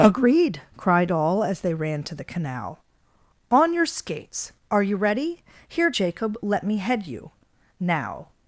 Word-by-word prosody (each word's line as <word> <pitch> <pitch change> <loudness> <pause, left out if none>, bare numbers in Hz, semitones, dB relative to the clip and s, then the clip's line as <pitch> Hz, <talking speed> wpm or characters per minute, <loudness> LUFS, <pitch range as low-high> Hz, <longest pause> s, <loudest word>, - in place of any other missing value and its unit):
"Agreed!" 245 - +6 0.2
cried 175 -1 +3
all 170 +5 +2
as 195 -3 -2
they 175 -3 0
ran 155 -2 -3
to 165 - -9
the 140 - -10
canal. 130 -6 -7 0.7
"On 315 +7 +7
your 340 -1 +3
skates! - - -6 0.2
Are 205 -1 +5
you 205 0 0
ready? 255 - 0 0.2
Here, 340 0 +2
Jacob, 215 +1 -2
let 205 -2 -1
me 210 +1 0
head 210 -1 -1
you." 120 -6 -12 0.5
"Now. 170 -5 -2
200 Hz, 155 wpm, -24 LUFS, 170-245 Hz, 0.7 s, On